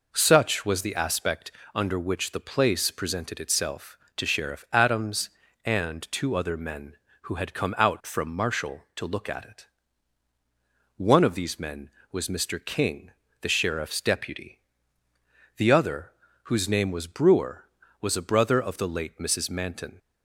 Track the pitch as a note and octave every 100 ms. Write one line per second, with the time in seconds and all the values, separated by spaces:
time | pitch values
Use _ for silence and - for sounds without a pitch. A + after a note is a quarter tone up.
0 | _ - - D#3 B2 - G#2 F#2 G#2+ E2
1 | E2 - F#2+ D#2+ - - - G#2 G2+ F#2
2 | F2 F2+ - E2+ - - C3+ F2 - -
3 | F2+ F#2 D#2+ - E2 - E2 C#2 - -
4 | _ - - - D2 C#2+ - A#2 A#2+ A2+
5 | G#2+ G#2 - _ _ _ - G#2+ E2+ D#2+
6 | - - C#3 F#2+ F2 E2 D#2+ D2+ C#2+ -
7 | _ _ - E2+ F#2 - F#2+ - G#2+ -
8 | - - D#2+ E2+ A#2 - D2 C#2 _ -
9 | E2+ G2+ - C2 - - - _ _ _
10 | _ _ _ _ _ _ _ _ _ -
11 | G2 D3+ C#3 F2+ E2+ - D#2+ D2 C#2 _
12 | _ F#2 F2 F2+ - E2+ - - B2 C#2+
13 | G2 _ _ _ - - F#2+ D#2 D#2 -
14 | - F#2+ - - - - _ _ _ _
15 | _ _ _ _ _ - A2 D3 A2 D2
16 | - _ _ _ - A#2 F#2+ G#2 G2 F2
17 | E2+ - E3 D3 B1+ - _ _ - _
18 | G2+ F#2+ F2 A2 A2+ B2+ A2+ - F#2+ E2
19 | D#2+ - E2+ - - F2+ F#2 F2 D#2+ F#2
20 | _ _